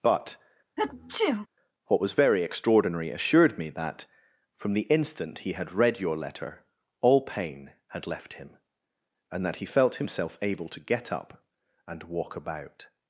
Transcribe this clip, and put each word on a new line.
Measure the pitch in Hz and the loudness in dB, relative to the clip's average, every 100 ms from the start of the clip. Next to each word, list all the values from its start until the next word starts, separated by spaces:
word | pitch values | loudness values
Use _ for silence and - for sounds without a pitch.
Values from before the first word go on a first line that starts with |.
But, | 117 95 - - _ _ _ - 415 - - - 403 214 208 _ _ _ _ | 4 2 -2 -16 _ _ _ -4 -4 -4 -8 0 0 0 -6 _ _ _ _
what | 98 | 0
was | 98 | 2
very | - 139 101 | 2 4 4
extraordinary, | 85 - - 110 92 85 80 | 0 0 6 6 6 -2 -4
assured | - - 160 160 104 | -4 4 6 6 2
me | 80 | -8
that, | 76 80 - - _ _ _ _ | -4 -6 -6 -16 _ _ _ _
from | _ 104 | _ -2
the | 101 - | -2 2
instant | 156 147 - 80 - | 2 2 -4 -8 -6
he | 95 | -8
had | 87 87 | -6 -4
read | 92 120 117 | 2 2 2
your | 90 78 | -4 -4
letter, | 73 - 65 - _ _ _ _ | -6 -8 -12 -12 _ _ _ _
all | 123 135 | 6 6
pain | 135 - 85 69 69 _ _ | 2 -6 -6 -8 -18 _ _
had | 87 - | -10 -8
left | 80 - | -8 -10
him, | - 71 _ _ _ _ _ _ _ _ | -16 -16 _ _ _ _ _ _ _ _
and | 90 | -4
that | 92 - | -4 -4
he | |
felt | 98 139 127 | 0 4 4
himself | - 143 - 85 - | 2 -6 -4 -6 -4
able | 101 90 82 | -4 -4 -8
to | - | -12
get | - 117 - | -4 -4 -2
up | 87 - - _ _ _ _ - | -8 -8 -20 _ _ _ _ -14
and | 82 | -14
walk | 82 85 80 | -6 -6 -6
about. | 87 80 78 71 - - _ | -8 -10 -10 -12 -18 -20 _